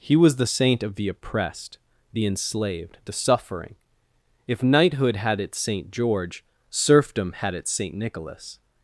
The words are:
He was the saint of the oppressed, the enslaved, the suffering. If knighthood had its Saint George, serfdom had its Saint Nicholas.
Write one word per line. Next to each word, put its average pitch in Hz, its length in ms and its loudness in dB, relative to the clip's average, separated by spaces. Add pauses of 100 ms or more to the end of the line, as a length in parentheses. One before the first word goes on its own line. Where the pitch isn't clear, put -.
He 143 120 4
was 156 220 6
the 123 100 0
saint 127 360 2
of 104 140 -6
the 101 140 -2
oppressed, - 680 -6 (360)
the 110 120 -2
enslaved, 95 760 -4
the - 80 -10
suffering. 95 640 -2 (720)
If 120 160 -2
knighthood 135 540 4
had 104 240 -2
its - 180 -8
Saint 98 320 -6
George, 101 500 -2 (280)
serfdom 139 640 2
had 95 200 -4
its - 160 -8
Saint 92 240 -6
Nicholas. 90 680 -10 (240)